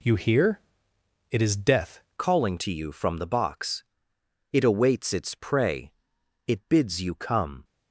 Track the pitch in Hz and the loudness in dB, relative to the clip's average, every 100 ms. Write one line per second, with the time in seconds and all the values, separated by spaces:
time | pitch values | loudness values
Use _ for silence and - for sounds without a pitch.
0 | 120 104 - 117 196 208 _ _ _ _ | 2 2 4 4 4 0 _ _ _ _
1 | _ _ _ 120 113 101 101 127 82 - | _ _ _ 0 0 2 2 2 0 -16
2 | _ - - 180 110 87 - 80 78 - | _ -6 0 2 0 -2 -4 -6 -8 -4
3 | 92 82 85 120 92 73 - - _ _ | -4 -2 -4 -2 -2 -6 -10 -10 _ _
4 | _ _ _ _ _ 139 123 101 131 123 | _ _ _ _ _ 2 2 4 2 0
5 | - 92 - - - 143 110 69 58 _ | -4 -6 -6 -14 -4 0 0 -2 -10 _
6 | _ _ _ _ - 113 _ 160 113 85 | _ _ _ _ -4 -4 _ 2 2 -4
7 | 90 85 - 113 80 67 - _ _ | -6 -6 -2 -2 -2 -8 -20 _ _